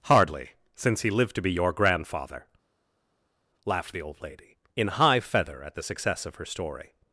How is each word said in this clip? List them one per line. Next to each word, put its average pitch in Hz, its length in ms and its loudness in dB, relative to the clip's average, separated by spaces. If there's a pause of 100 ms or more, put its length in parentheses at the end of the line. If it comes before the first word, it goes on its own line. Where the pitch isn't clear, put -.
"Hardly, 80 460 4 (220)
since - 280 0
he 110 100 0
lived 113 240 2
to 101 80 -2
be 92 80 2
your 87 200 2
grandfather," 85 760 0 (1160)
laughed 92 280 -4
the 90 80 -8
old 76 200 -12
lady, - 360 -16 (180)
in 107 140 0
high 127 320 4
feather 73 420 -2
at 73 140 -12
the 78 80 -8
success - 420 -4
of 82 120 -10
her 85 100 -10
story. 73 480 -10 (180)